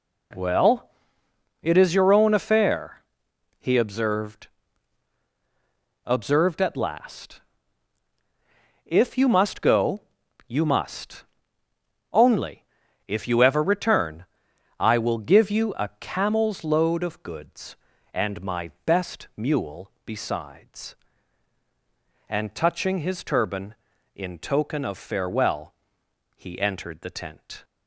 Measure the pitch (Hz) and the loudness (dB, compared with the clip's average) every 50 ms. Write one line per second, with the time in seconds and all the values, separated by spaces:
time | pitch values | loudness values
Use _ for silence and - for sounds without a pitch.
0 | _ _ _ _ _ _ - 101 92 90 90 107 139 208 254 233 - _ _ _ | _ _ _ _ _ _ -10 -4 -2 0 2 4 4 4 2 2 -6 _ _ _
1 | _ _ _ _ _ _ _ _ _ _ _ _ - 160 170 185 185 175 160 190 | _ _ _ _ _ _ _ _ _ _ _ _ -2 2 4 4 4 4 4 2
2 | 190 190 202 208 220 214 214 208 - - 220 220 214 151 92 78 76 - - _ | 4 6 6 6 6 4 2 0 2 2 2 2 4 2 0 -2 -4 -12 -16 _
3 | _ _ _ _ _ _ _ _ _ _ _ _ _ 131 127 123 117 104 101 110 | _ _ _ _ _ _ _ _ _ _ _ _ _ 0 2 2 2 0 -2 -2
4 | 113 107 107 107 107 107 107 _ - _ _ _ _ _ _ _ _ _ _ _ | 0 0 0 -2 -4 -8 -12 _ -20 _ _ _ _ _ _ _ _ _ _ _
5 | _ _ _ _ _ _ _ _ _ _ _ _ _ _ _ _ _ _ _ _ | _ _ _ _ _ _ _ _ _ _ _ _ _ _ _ _ _ _ _ _
6 | _ - 123 120 - - 143 151 170 185 156 - 190 - - 135 110 80 76 76 | _ -2 -2 -2 0 2 2 4 4 2 0 0 -2 -2 0 -2 -4 -4 -4 -8
7 | - - - - - _ - - _ _ _ _ _ _ _ _ _ _ _ _ | -14 -18 -18 -20 -20 _ -20 -20 _ _ _ _ _ _ _ _ _ _ _ _
8 | _ _ _ _ _ _ _ _ _ _ _ _ _ _ _ _ _ _ 165 185 | _ _ _ _ _ _ _ _ _ _ _ _ _ _ _ _ _ _ 2 2
9 | 247 - - 247 269 262 214 180 202 - - - - 143 113 104 98 120 185 214 | 2 2 2 2 2 4 4 4 4 2 -2 0 4 4 4 4 4 0 -2 -6
10 | _ _ _ _ _ _ _ _ _ _ 113 139 160 151 139 98 71 - - - | _ _ _ _ _ _ _ _ _ _ -2 0 2 2 2 0 0 -4 -12 -16
11 | - _ - - - _ _ _ _ _ _ _ _ _ _ _ _ _ _ _ | -16 _ -18 -20 -20 _ _ _ _ _ _ _ _ _ _ _ _ _ _ _
12 | _ _ - 208 240 254 233 160 101 78 - _ _ _ _ _ _ _ _ _ | _ _ 4 6 6 6 6 2 0 -4 -8 _ _ _ _ _ _ _ _ _
13 | _ - 101 107 - 120 120 117 123 131 131 151 151 175 202 196 - 226 214 135 | _ -6 -4 -4 0 0 4 6 6 6 4 2 0 0 -2 0 2 2 2 2
14 | 85 78 78 82 90 _ _ _ _ _ _ _ _ _ _ _ 98 107 120 120 | 0 -4 -8 -12 -18 _ _ _ _ _ _ _ _ _ _ _ 2 2 2 2
15 | 113 117 117 113 104 110 180 214 214 - 208 220 226 226 - - 104 101 _ _ | 2 0 -2 -2 0 4 4 4 4 4 -2 -2 -2 -2 -2 -4 -6 -6 _ _
16 | - - - 185 196 208 214 220 226 220 196 - - 156 151 156 165 165 170 165 | -14 -8 -4 -2 -2 0 0 0 -2 -2 -4 -6 -2 0 2 2 2 2 0 -2
17 | 175 175 - _ _ - 80 76 76 - _ - - - - _ _ _ _ _ | -4 -6 -8 _ _ -10 -10 -10 -12 -16 _ -20 -18 -18 -20 _ _ _ _ _
18 | _ _ - 90 101 104 101 90 92 98 90 87 87 82 _ _ _ - 165 180 | _ _ -4 -4 -4 -2 -4 -6 -6 -6 -6 -6 -6 -10 _ _ _ 2 2 2
19 | 180 - - - - - _ - 107 135 156 117 85 73 73 85 98 _ _ _ | 0 -4 -12 -16 -18 -18 _ -6 -2 -2 -2 -2 -2 -6 -12 -14 -16 _ _ _
20 | _ - 110 104 - - 110 87 76 71 67 - - _ _ - - - - _ | _ -12 -10 -10 -6 -6 -6 -6 -6 -12 -18 -20 -20 _ _ -18 -18 -18 -20 _
21 | _ _ _ _ _ _ _ _ _ _ _ _ _ _ _ _ _ _ _ _ | _ _ _ _ _ _ _ _ _ _ _ _ _ _ _ _ _ _ _ _
22 | _ _ _ _ _ _ 110 104 107 104 _ - 156 175 - - - 190 190 185 | _ _ _ _ _ _ -4 -4 -4 -4 _ 0 0 0 0 0 -4 -4 -2 -2
23 | 143 180 190 - - - 147 127 113 92 98 95 95 104 117 _ _ _ _ _ | -4 -6 -8 -8 -6 -2 0 0 0 0 -4 -8 -8 -10 -14 _ _ _ _ _
24 | _ _ _ - 95 92 90 82 - - 139 147 151 - - 147 139 107 98 - | _ _ _ -10 -10 -10 -10 -12 -6 -2 -2 -2 -2 -2 -6 -6 -6 -6 -8 -10
25 | - - 110 98 92 92 101 127 127 101 78 73 76 - _ _ _ _ _ _ | -8 -6 -4 -4 -4 -2 0 0 0 0 0 -2 -8 -18 _ _ _ _ _ _
26 | _ _ _ _ _ _ _ _ - 90 87 95 98 104 98 90 - 85 82 80 | _ _ _ _ _ _ _ _ -14 -12 -6 -2 -2 -2 -2 -4 -10 -12 -12 -10
27 | - 90 _ - - 78 78 _ _ _ - - - _ _ _ _ | -12 -12 _ -10 -12 -12 -14 _ _ _ -18 -18 -18 _ _ _ _